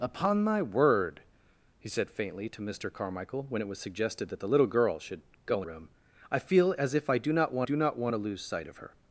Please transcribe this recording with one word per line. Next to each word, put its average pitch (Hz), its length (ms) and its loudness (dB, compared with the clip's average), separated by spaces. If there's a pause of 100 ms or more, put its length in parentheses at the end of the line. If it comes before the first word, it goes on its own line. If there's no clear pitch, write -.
"Upon 202 420 0
my 214 200 2
word," 104 580 2 (560)
he - 100 -14
said 104 220 -2
faintly 101 400 -6
to - 120 -12
Mister 104 280 -6
Carmichael, 95 600 -6
when 113 120 -2
it 104 60 -2
was 98 100 -6
suggested 107 520 -4
that 95 100 -8
the 98 80 -6
little 139 180 6
girl 107 320 2
should - 240 -10 (240)
go 104 160 0
room. 82 280 -12 (400)
"I 135 80 0
feel 185 400 4
as 139 160 0
if 147 160 0
I 127 80 2
do 143 160 0
not 160 180 2
want 127 160 0
do 131 160 0
not 151 200 0
want 120 160 0
to 110 60 -2
lose 104 260 -6
sight 82 220 -6
of - 100 -16
her." - 180 -18 (160)